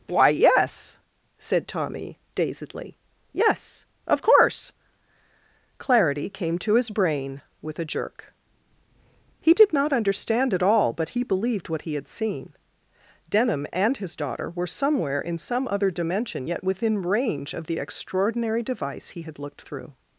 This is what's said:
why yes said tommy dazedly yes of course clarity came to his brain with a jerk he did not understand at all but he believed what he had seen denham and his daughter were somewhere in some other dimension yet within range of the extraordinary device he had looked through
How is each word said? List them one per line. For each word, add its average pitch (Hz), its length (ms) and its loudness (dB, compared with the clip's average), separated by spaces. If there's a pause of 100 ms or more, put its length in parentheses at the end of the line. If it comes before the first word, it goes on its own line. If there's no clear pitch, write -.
why 180 220 6
yes 160 680 4 (400)
said - 300 -2
tommy - 500 -6 (160)
dazedly 156 640 -4 (360)
yes - 520 0 (220)
of - 160 0
course - 480 4 (1040)
clarity 160 500 2
came 170 320 -4
to 208 140 0
his 240 160 2
brain 147 540 -2 (180)
with 151 160 -8
a 165 80 -4
jerk - 480 -6 (1040)
he 320 140 4
did 427 200 8
not 294 200 2
understand 226 600 0
at 180 100 0
all 180 300 4
but 156 160 -4
he 240 140 -2
believed 202 460 -2
what 160 140 -4
he 156 100 -4
had 143 140 -4
seen 180 480 -4 (720)
denham 196 420 2
and 226 260 0
his 190 180 -6
daughter 143 360 -4
were 175 160 -4
somewhere 180 540 0
in 170 160 -4
some 247 320 -2
other 196 220 0
dimension 170 580 -4
yet 165 180 -4
within 202 380 0
range 180 500 -2
of 160 140 -8
the 165 120 -2
extraordinary 220 840 -2
device 156 480 -6
he 170 120 -10
had 151 160 -12
looked - 240 -8
through 135 340 -10 (240)